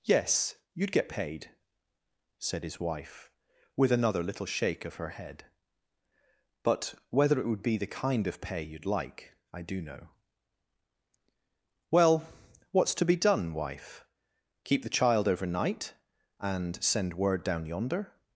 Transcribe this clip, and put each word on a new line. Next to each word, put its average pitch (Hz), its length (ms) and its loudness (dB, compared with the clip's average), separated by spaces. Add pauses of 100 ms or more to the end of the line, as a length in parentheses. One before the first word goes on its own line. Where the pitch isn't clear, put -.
"Yes, - 520 2 (180)
you'd 190 180 -2
get - 180 2
paid," 78 420 -6 (880)
said 82 240 -4
his 82 160 -8
wife, 78 520 -6 (440)
with 135 160 4
another 110 320 2
little 98 220 -4
shake 90 380 -2
of 85 120 -10
her 82 140 -6
head; 73 360 -12 (1160)
"but - 320 0 (140)
whether 143 300 4
it 113 80 -2
would 107 140 -2
be 113 160 0
the 98 100 -2
kind 120 380 -2
of 90 160 -4
pay 87 220 -6
you'd 78 220 -12
like, 87 500 -4 (180)
I 87 80 -10
do 92 200 -6
know." 73 280 -12 (1800)
"Well, 165 360 6 (440)
what's - 240 4
to 175 100 2
be 175 100 4
done, 147 380 2
wife? 71 520 -8 (580)
Keep 135 200 0
the - 60 -6
child 113 380 4
overnight, 95 680 0 (460)
and 92 440 -4
send 92 300 0
word 95 300 0
down 85 220 -2
yonder?" 123 480 -4 (220)